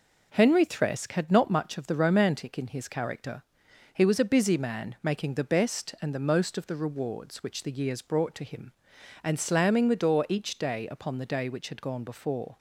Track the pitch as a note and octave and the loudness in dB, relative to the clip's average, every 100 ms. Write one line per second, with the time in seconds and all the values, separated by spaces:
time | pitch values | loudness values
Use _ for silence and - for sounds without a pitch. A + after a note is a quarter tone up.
0 | _ _ _ - A#3 F4 E4 - A2+ - | _ _ _ 6 6 8 4 2 -2 -2
1 | - - D#3+ G3+ C4+ E3 - - C3+ D3+ | -4 -6 4 4 6 0 0 -10 -6 0
2 | D#3+ G3 G3+ D3 B2+ - B2+ C#3 - C#3+ | 4 4 4 0 -6 -8 -8 -8 -8 -6
3 | A#2+ - B2+ C#3 _ _ _ _ - - | -6 -6 -10 -12 _ _ _ _ -14 2
4 | F#3+ G#3 G#3+ C4 G3+ D#3+ B2+ A2+ A#2 A#2+ | 4 4 4 2 4 0 0 -6 -8 -4
5 | D#3 D3 D3 C3+ C3+ E3 A#3+ - - - | -4 -2 -2 -4 0 2 2 -4 -10 -8
6 | D3+ C3+ C#3+ D#3+ F3+ - - D#3 D#3 C#3+ | -6 -2 2 2 2 -6 -8 -6 -4 -4
7 | B2 A2 - - B2+ - D3 C3 C3+ B2+ | -6 -6 -12 -12 -10 -8 -8 -4 -4 -4
8 | - D#3 D#3+ - C#3+ - C3 _ _ - | -2 -2 -2 -6 -12 -12 -16 _ _ -20
9 | - - D#3+ D#3 - E3 F#3 A3+ A#3+ A3+ | -20 -8 -4 -2 2 4 4 4 2 2
10 | E3 D#3 D3 G3+ - - C#3+ A2+ A2+ - | 4 2 2 -2 -4 -6 -4 -4 -8 -8
11 | D3+ C3 C3 C#3 B2+ B2 - - C#3 B2+ | -6 -6 -4 -4 -4 -6 -10 -8 -6 -6
12 | A#2+ - D3+ C3 - - | -8 -6 -4 -4 -6 -12